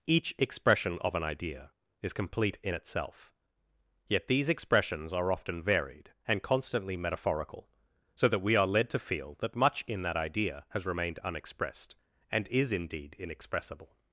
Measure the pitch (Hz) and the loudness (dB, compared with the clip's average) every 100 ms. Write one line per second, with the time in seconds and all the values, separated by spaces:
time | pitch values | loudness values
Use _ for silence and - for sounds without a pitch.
0 | - 165 - - 135 - - 107 92 87 | 4 2 2 -2 -2 2 4 6 4 0
1 | 90 87 78 76 85 67 67 _ _ _ | 0 0 -2 -4 -6 -8 -14 _ _ _
2 | 92 - 95 - 104 - 98 85 - - | -6 -4 -4 0 -2 -2 -4 -4 -4 -4
3 | 71 - - _ _ _ _ _ _ _ | -4 -10 -20 _ _ _ _ _ _ _
4 | _ 95 - 131 143 165 - 110 - 78 | _ -2 2 2 2 -2 4 4 4 -4
5 | 80 90 90 92 - 85 85 92 69 65 | -4 0 0 0 -2 -2 2 2 2 -12
6 | - _ - 104 - 131 - 117 95 90 | -20 _ -2 -2 2 0 2 -4 -2 -4
7 | 87 80 98 78 76 - _ _ _ _ | -2 0 0 0 -4 -10 _ _ _ _
8 | _ - 123 104 98 110 95 104 120 131 | _ 0 2 2 4 4 6 4 2 -4
9 | - 80 69 73 113 120 135 - - 101 | -4 -6 -6 -6 -6 2 2 2 -6 -4
10 | 90 80 80 87 101 71 - 104 92 87 | -2 -2 -2 -2 -2 -4 -6 -4 -2 -2
11 | 85 82 92 80 - - 80 - - - | -2 -4 -6 -6 -10 -6 -6 -6 -14 -16
12 | _ _ _ 110 98 127 135 95 82 80 | _ _ _ -4 0 0 2 -2 -2 -8
13 | 73 - 87 80 - 87 - 82 80 _ | -10 -12 -12 -10 -6 -6 -6 -14 -16 _
14 | _ | _